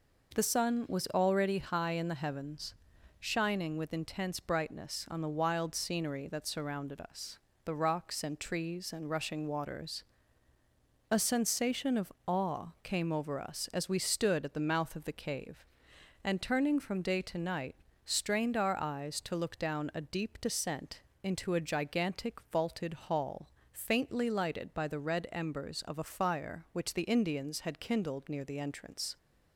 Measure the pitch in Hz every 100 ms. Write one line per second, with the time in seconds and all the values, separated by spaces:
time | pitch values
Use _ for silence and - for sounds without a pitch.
0 | _ _ _ - 214 247 233 240 - 185
1 | - 185 185 196 196 196 - 175 170 170
2 | 170 151 151 139 143 151 - - - -
3 | - - - 233 214 202 165 156 160 165
4 | 160 - 185 170 - 165 156 - - -
5 | - 165 156 151 160 170 165 - - 175
6 | 156 139 139 156 - - 147 143 143 139
7 | - - - - _ _ - 151 160 175
8 | - - 151 151 - 175 165 175 185 165
9 | 151 156 - 156 151 147 143 131 160 -
10 | - _ _ _ _ _ _ _ _ _
11 | _ 220 - 240 220 - 240 247 269 240
12 | 185 - - 185 190 139 160 - - 185
13 | 165 156 151 139 - - - 185 - 190
14 | - - 214 160 - 156 151 165 160 160
15 | 151 - - 135 - - - _ - -
16 | - - 196 190 - 262 285 294 - 190
17 | 180 185 - 175 170 175 131 - - _
18 | - - - 208 233 226 196 - 151 143
19 | 147 - - 170 165 - 160 151 151 160
20 | 147 185 220 - 233 - - 143 - -
21 | - _ 190 180 - 170 160 151 147 170
22 | 180 185 233 - - 165 165 - 170 160
23 | - 160 135 - - - - - - 226
24 | 262 240 240 208 175 - - - 156 151
25 | 147 170 170 - 160 143 - - - 156
26 | 160 - 180 160 - 165 - 180 - -
27 | 175 233 185 147 139 156 170 147 - 233
28 | 160 135 - 147 139 143 143 - - -
29 | - - _ _ _